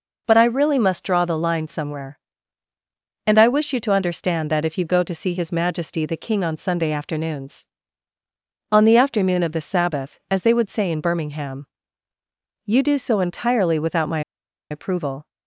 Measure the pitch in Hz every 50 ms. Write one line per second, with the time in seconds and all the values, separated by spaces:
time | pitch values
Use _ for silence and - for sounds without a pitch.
0 | _ _ _ _ _ - 220 226 233 240 226 269 285 311 285 269 214 190 180 -
1 | _ - 185 175 180 175 165 156 165 165 165 160 156 156 - - 147 147 147 143
2 | 139 135 143 _ _ _ _ _ _ _ _ _ _ _ _ _ _ _ _ _
3 | _ _ _ _ _ - 214 214 220 240 247 294 302 - - 247 - 220 196 196
4 | 180 175 170 - - 185 170 165 160 147 151 151 151 160 - - 175 160 180 180
5 | 180 - 170 - - 185 175 180 170 - 170 165 170 180 165 - 160 - - 165
6 | 156 156 170 - - - 220 202 185 165 156 - - 190 180 175 160 156 151 147
7 | 147 - 165 156 160 160 156 139 135 135 - - _ _ _ _ _ _ _ _
8 | _ _ _ _ _ _ _ _ _ _ _ _ _ _ 220 214 214 220 226 233
9 | 262 277 - 220 190 190 180 180 175 160 156 160 - - - 180 175 175 160 139
10 | 135 - - _ _ _ 190 185 - 226 233 233 226 - - - 202 175 160 156
11 | 147 175 175 170 156 147 143 151 147 139 135 135 139 _ _ _ _ _ _ _
12 | _ _ _ _ _ _ _ _ _ _ _ _ _ - 208 262 262 294 285 269
13 | - - 226 196 185 175 - - - 233 254 240 190 170 165 156 151 160 - 170
14 | 156 156 165 156 151 _ _ _ _ _ _ _ _ _ 151 - - - 185 175
15 | 160 139 135 143 - _ _ _ _